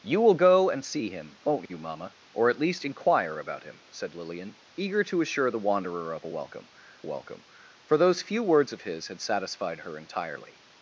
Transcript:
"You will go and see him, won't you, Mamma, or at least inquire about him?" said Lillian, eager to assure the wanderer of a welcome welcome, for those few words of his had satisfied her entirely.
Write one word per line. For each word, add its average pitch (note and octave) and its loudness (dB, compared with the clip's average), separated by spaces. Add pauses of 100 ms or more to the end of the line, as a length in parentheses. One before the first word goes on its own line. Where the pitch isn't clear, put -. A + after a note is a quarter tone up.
"You G3 0
will A3+ 8
go F#3 6
and C3+ -2
see A#2 -4
him, D#2 -14
won't C#3 -2
you, F2 -10
Mamma, D#2+ -10 (180)
or A#2 4
at A#2+ 0
least E3 -2
inquire B2+ 0
about D2 -8
him?" B1 -18
said E2 -10
Lillian, F2 -10 (180)
eager G3+ -2
to F#3 0
assure C#3 0
the A#2 -4
wanderer F2 -2
of D#2+ -8
a E2+ -10
welcome D#2+ -10 (320)
welcome, - -10 (380)
for D3+ 4
those F3 4
few A3+ -4
words D3+ 4
of G#2+ -12
his E2 -8
had F#2 -12
satisfied F#2 -4
her D#2 -12
entirely. D#2+ -10 (200)